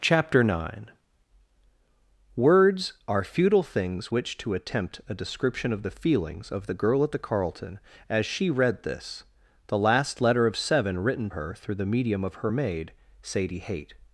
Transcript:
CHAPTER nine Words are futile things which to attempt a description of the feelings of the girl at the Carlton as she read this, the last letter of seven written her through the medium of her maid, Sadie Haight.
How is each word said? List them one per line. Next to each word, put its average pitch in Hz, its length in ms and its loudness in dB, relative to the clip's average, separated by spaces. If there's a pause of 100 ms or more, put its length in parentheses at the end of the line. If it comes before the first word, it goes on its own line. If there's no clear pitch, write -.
CHAPTER 156 420 4
nine 98 460 -2 (1500)
Words 185 580 4 (140)
are 101 160 2
futile 190 380 4
things 92 500 -2
which 120 260 -2
to 113 140 -4
attempt 92 560 -4
a 107 60 -6
description - 580 -4
of 107 120 -4
the 98 60 -4
feelings 90 640 -2
of 101 140 -6
the 107 80 -6
girl 120 280 2
at 147 100 0
the 147 60 -6
Carlton 95 640 -4 (300)
as 110 160 2
she - 240 -2
read 127 320 0
this, - 420 -8 (440)
the 104 100 0
last 113 420 2
letter 120 260 4
of 107 120 0
seven 98 400 0
written 107 320 -2
her 80 260 -6
through 101 220 -8
the 98 100 -4
medium 104 400 0
of - 160 -6
her 113 80 -2
maid, 107 460 -2 (280)
Sadie 92 380 -4
Haight. 82 360 -8 (180)